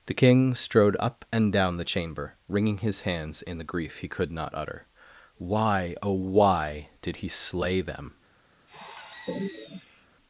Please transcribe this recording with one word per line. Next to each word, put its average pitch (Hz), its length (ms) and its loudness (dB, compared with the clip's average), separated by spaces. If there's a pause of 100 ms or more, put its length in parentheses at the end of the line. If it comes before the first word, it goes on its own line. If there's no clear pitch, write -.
The - 60 -6
king 127 420 6
strode 104 440 4
up - 320 -4
and 110 220 2
down 92 240 2
the 85 80 -6
chamber, 78 500 -6 (120)
wringing 101 320 0
his 110 220 -2
hands 80 400 -4
in 87 160 -10
the 80 60 -10
grief 78 340 -6
he - 100 -8
could 80 240 -4
not 80 220 -8
utter. - 340 -8 (500)
'Why, 95 640 0
oh 101 100 -2
why, 92 760 2 (120)
did 87 160 -6
he 95 100 -8
slay 90 540 0
them?' 73 340 -10 (2250)